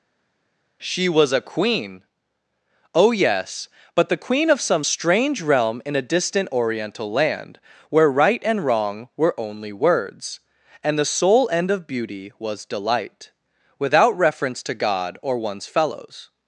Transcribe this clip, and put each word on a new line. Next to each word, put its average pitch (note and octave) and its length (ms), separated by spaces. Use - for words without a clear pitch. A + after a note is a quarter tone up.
She F#3 260
was D3+ 220
a B2+ 100
queen. D3 640
Oh, G3 160
yes, A#2+ 580
but E3+ 160
the E3+ 140
queen D4 260
of C#4+ 100
some E3 240
strange G#3 600
realm B2 440
in C#3+ 120
a C3 120
distant F3+ 440
oriental A2 580
land, B2 480
where D#3 200
right D3 360
and G#3+ 200
wrong A2 520
were D#3+ 200
only G#2+ 360
words, A2 680
and D3+ 160
the D3 140
sole A3 400
end E3+ 180
of F#3+ 160
beauty G#2+ 540
was G#2+ 260
delight, G#2+ 680
without E3 400
reference D3+ 460
to C3 120
God F#2+ 460
or C3 160
one's G#2 300
fellows. - 640